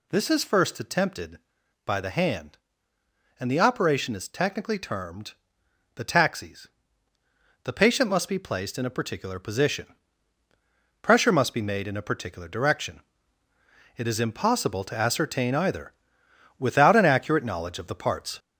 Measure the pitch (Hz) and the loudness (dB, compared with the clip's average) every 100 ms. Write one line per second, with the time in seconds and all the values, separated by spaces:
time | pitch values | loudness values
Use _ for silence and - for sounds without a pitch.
0 | _ 180 - 311 - 202 165 - 120 - | _ -2 0 -2 2 2 2 -4 -6 -2
1 | 196 - 80 82 _ _ _ _ - 98 | -2 -6 -12 -14 _ _ _ _ -4 -4
2 | 95 156 175 95 76 _ _ _ _ _ | -2 -2 -2 -2 -10 _ _ _ _ _
3 | _ _ _ _ 127 143 220 247 175 139 | _ _ _ _ -4 2 2 2 0 0
4 | - 101 - - 190 214 196 208 - 101 | -2 -8 -10 -4 -4 -4 -8 -8 -6 -8
5 | 90 90 107 - _ _ _ _ _ - | -8 -12 -16 -18 _ _ _ _ _ -12
6 | 110 - 160 - 82 - - _ _ _ | 2 4 4 0 -14 -20 -20 _ _ _
7 | _ _ _ _ _ _ - - 208 240 | _ _ _ _ _ _ -10 4 4 4
8 | 233 196 - 190 - 95 98 - 127 - | 2 0 0 -6 -4 -4 -4 -4 -4 -4
9 | - 98 95 92 - 107 143 - - _ | -6 -8 -8 -10 -6 0 0 0 -10 _
10 | _ _ _ _ _ _ _ _ _ _ | _ _ _ _ _ _ _ _ _ _
11 | - 147 254 165 123 123 104 98 98 101 | 4 4 6 4 2 -2 -4 -4 -4 -8
12 | - 120 92 92 85 107 143 151 - 78 | -6 -6 -8 -12 -10 -2 -2 -2 -6 -14
13 | _ _ _ _ _ _ _ _ _ - | _ _ _ _ _ _ _ _ _ -6
14 | 117 107 113 - 214 247 - 95 98 113 | -4 0 -2 0 0 2 -2 -4 -6 -2
15 | 117 - 151 - 123 139 185 80 69 _ | -2 0 -2 -2 0 0 -2 -4 -12 _
16 | _ _ _ _ _ _ 123 143 151 226 | _ _ _ _ _ _ 0 6 8 8
17 | 175 131 - 156 120 87 85 - 87 104 | 6 4 2 0 0 -6 -6 -10 -10 -4
18 | 123 82 - - _ | -4 -4 -8 -14 _